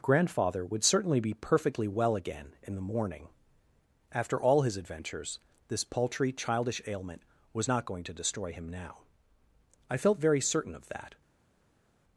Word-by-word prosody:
Grandfather 135 - +3
would 110 +4 -5
certainly 170 - +6
be 110 -2 -2
perfectly 145 -5 +1
well 115 +2 +2
again 100 - -8
in 100 - -8
the 95 - -7
morning. 100 0 -4 0.8
After - - -1
all 135 +4 +7
his 120 -7 0
adventures, 80 -5 -8 0.3
this - - -1
paltry 125 +2 0
childish 120 -2 -1
ailment 95 -5 -8 0.3
was 110 +2 -1
not 125 -2 +1
going 90 -2 -7
to - - -9
destroy 85 - -3
him 85 -1 -11
now. 90 -2 -12 0.9
I 125 - -1
felt 205 +8 +4
very 150 -2 +4
certain 150 - +1
of - - -18
that. - - -11
115 Hz, 155 wpm, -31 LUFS, 95-135 Hz, 0.9 s, all